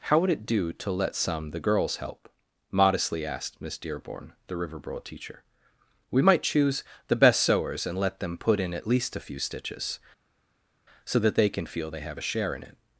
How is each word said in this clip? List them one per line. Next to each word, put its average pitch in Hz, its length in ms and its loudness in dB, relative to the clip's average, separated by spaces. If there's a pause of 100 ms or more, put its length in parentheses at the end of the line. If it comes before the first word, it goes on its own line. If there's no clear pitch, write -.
"How 156 140 6
would 185 120 2
it 110 160 -4
do 92 260 0
to - 180 -6
let 92 240 -2
some 78 360 -4
the 80 80 -6
girls 101 380 0
help?" - 300 -10 (440)
modestly 92 520 4
asked - 380 -8
Miss 80 160 -6
Dearborn, 76 560 -10 (140)
the 92 80 -6
Riverboro 76 480 -6
teacher. - 400 -14 (680)
"We 131 140 4
might 185 180 6
choose 143 420 0 (240)
the 123 80 2
best 120 260 6
sewers 82 440 0
and 90 140 -2
let 98 200 0
them 87 200 -4
put 107 200 2
in 90 140 -2
at 85 160 -6
least 120 300 0
a - 100 -8
few 69 140 -8
stitches, - 580 -8 (1040)
so - 160 0
that 107 160 2
they 107 140 4
can 92 160 -2
feel 80 260 -6
they 78 80 -8
have 76 180 -8
a - 60 -8
share 98 320 -2
in 67 80 -10
it." - 140 -18 (220)